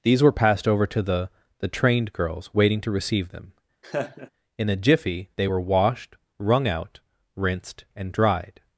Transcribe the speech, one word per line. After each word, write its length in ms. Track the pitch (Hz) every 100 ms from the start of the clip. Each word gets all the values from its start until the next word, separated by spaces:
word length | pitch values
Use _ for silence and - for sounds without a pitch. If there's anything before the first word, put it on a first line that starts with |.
These 200 | 117 127
were 80 | 147
passed 360 | - 110 101 117
over 180 | 104 104
to 140 | 117
the 280 | 95 90 92 _ _ _
the 80 | 95
trained 440 | - 127 120 107
girls 400 | - 85 82 -
waiting 260 | 104 104 107
to 80 | 110
receive 400 | 98 - 107 90
them. 240 | - 95 _ _ _ - 147 123 - 135 _ _ -
In 100 | 107
a 60 |
jiffy, 540 | 95 104 156 - 87 92 -
they 100 |
were 160 | 98 92
washed, 560 | 90 95 104 123 - _ _ _
wrung 300 | 104 127 127
out, 320 | 82 - - _ _ _
rinsed 520 | - 95 90 - - _ -
and 160 | 95
dried. 480 | 87 110 87 - _ _